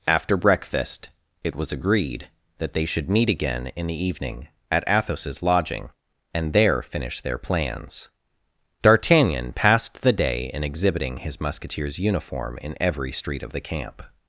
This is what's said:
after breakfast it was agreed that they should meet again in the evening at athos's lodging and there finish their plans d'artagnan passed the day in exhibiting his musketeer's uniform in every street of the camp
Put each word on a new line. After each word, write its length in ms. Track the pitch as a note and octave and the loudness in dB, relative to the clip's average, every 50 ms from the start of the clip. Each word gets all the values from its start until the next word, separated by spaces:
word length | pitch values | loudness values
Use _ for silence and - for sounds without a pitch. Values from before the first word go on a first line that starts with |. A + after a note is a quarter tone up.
| _ | _
after 280 | - E2 D#2+ - - G2+ | 2 2 2 2 2 0
breakfast 720 | F2+ E2+ G#2 F#2 - - - - C2+ B1+ - - - - - _ _ _ _ _ _ - | 4 6 4 4 4 0 -4 -4 -2 -2 -2 -6 -8 -10 -16 _ _ _ _ _ _ -6
it 120 | E2+ - | -6 -4
was 160 | C#2+ D#2 - | -2 -4 -4
agreed 560 | D#2 D2 - F#2+ G#2+ G#2+ E2 C2+ A#1+ - - - _ _ _ _ _ | -4 -2 0 2 2 2 2 -2 -6 -10 -12 -16 _ _ _ _ _
that 160 | _ D#2+ D2 - | _ -8 -2 -2
they 120 | - D#2+ | -2 0
should 240 | D#2+ - E2 C#2+ C#2+ | 0 0 -2 0 2
meet 200 | G2 A2 A#2 G#2+ | 2 4 4 2
again 420 | F#2 - D#2 C2+ B1 B1 B1 C2 - | 0 0 -2 -2 -2 -4 -6 -8 -6
in 120 | - E2+ | -6 -4
the 160 | E2+ E2 D2+ F#2 | -4 -4 -2 -2
evening 440 | F#2 E2+ - - B1 A1+ A#1 - - _ _ _ _ | -4 -2 -4 -6 -8 -8 -10 -12 -16 _ _ _ _
at 140 | - E2+ - | -2 -2 0
athos's 560 | - G2+ G#2+ - - D#2+ - - C#2+ C2+ - | 2 0 0 0 0 -6 -4 -4 -6 -6 -2
lodging 480 | F2 F2+ F2+ F2+ E2 - A#1 G#1 G1+ A#1+ _ _ _ _ _ _ _ _ - | 2 4 4 4 2 0 -6 -8 -8 -12 _ _ _ _ _ _ _ _ -4
and 180 | E2 E2 D#2 | -2 -2 2
there 300 | D2+ G#2 A2 G2 C#2+ B1 | 4 4 6 6 4 2
finish 380 | - - - - B1+ B1 - - | -2 -6 -6 -6 -6 -4 -6 -6
their 180 | - C2 B1 B1 | -4 -4 -4 -4
plans 720 | - - - E2 D2+ B1 A1+ A#1 - - - - - - _ _ _ _ _ _ _ _ _ _ _ _ _ _ | -2 -2 0 0 0 -2 -4 -8 -8 -4 -6 -6 -6 -6 _ _ _ _ _ _ _ _ _ _ _ _ _ _
d'artagnan 680 | - G#2+ A2+ A2 - - - D#3+ C3+ F2+ D2 B1 B1 B1 | 6 6 6 6 6 4 6 6 6 4 2 -2 -4 -6
passed 500 | - - - G#2 A2+ A2+ - - _ - | -6 2 4 4 4 4 2 -2 _ 2
the 100 | - B2+ | 2 2
day 380 | A2 F2+ D#2+ C2 B1 A#1+ B1 C2 - | 4 4 0 0 0 -2 -6 -6 -6
in 100 | D2+ D2+ | -4 -4
exhibiting 540 | D2 C#2+ D#2 F#2+ G2 D#2+ E2 D2 C2 B1+ B1+ | -4 -2 2 2 2 2 2 -4 -4 -6 -6
his 220 | - D#2+ C#2+ - | -6 -8 -6 -4
musketeer's 580 | D2+ D2 - - - - - - D2 D2 C#2+ - | -4 -4 -4 -4 -6 -6 -4 -4 -4 -4 -4 -2
uniform 600 | F#2 G#2+ G2+ D#2+ - - D#2 B1+ A1+ A#1 A#1 - | 0 0 0 0 -4 -6 -8 -6 -6 -6 -8 -8
in 140 | - D2+ D2+ - | -8 -10 -4 0
every 320 | F2 F2+ D#2 D2 C2+ B1+ | 0 0 0 0 -4 -4
street 300 | B1+ - - D2+ C#2+ C2 | -4 -6 -4 -4 -6 -6
of 100 | - A1+ | -6 -6
the 80 | - D2 | -8 -8
camp 420 | - - E2 D#2 A#1+ G#1 - - - - _ _ _ | -6 -4 -6 -6 -6 -10 -12 -16 -20 -20 _ _ _